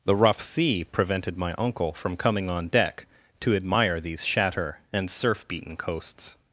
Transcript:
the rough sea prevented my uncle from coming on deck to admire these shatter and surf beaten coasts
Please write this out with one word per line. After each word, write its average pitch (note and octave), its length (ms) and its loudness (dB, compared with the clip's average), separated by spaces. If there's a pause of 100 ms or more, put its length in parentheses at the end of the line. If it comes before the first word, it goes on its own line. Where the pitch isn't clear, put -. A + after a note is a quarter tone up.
the G2 100 6
rough G#2+ 260 6
sea C3+ 420 0
prevented F#2 540 -2
my F2 200 -2
uncle F2+ 360 -2
from F#2 240 -6
coming G2+ 320 0
on E2+ 180 -2
deck G2+ 400 0 (320)
to A2+ 160 2
admire F#2 460 2
these E2 240 -8
shatter F#2 560 0 (120)
and F#2+ 180 -2
surf - 360 -2
beaten E2 300 -10
coasts - 640 -8 (140)